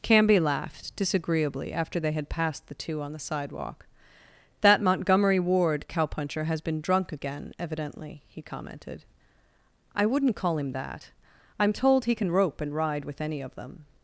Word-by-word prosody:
Canby 215 -2 +7
laughed 150 -1 -3
disagreeably 165 -7 -1
after 165 +1 -2
they 155 -2 -1
had 150 -1 -4
passed 165 -3 -3
the 145 - -12
two 155 +1 -5
on 145 0 -7
the 155 - -10
sidewalk. 145 0 -6 0.8
"That 205 -1 +8
Montgomery 190 0 +4
Ward 175 -4 +1
cowpuncher 155 -2 -3
has 160 -1 -2
been 155 -1 -3
drunk 185 +2 +1
again, 140 -1 -7
evidently," 155 -3 -7
he - - -13
commented. - - -12 0.9
"I 205 - +3
wouldn't 260 0 +2
call 175 -4 -1
him 140 -3 -3
that. 130 +1 -8 0.5
I'm 210 0 +4
told 265 +2 +4
he 235 0 +2
can 205 -6 -2
rope 185 -5 +2
and 145 0 -4
ride 150 -2 -1
with 145 0 -10
any 155 -2 -4
of 130 - -11
them." 145 +4 -14
160 Hz, 165 wpm, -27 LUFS, 150-190 Hz, 0.9 s, That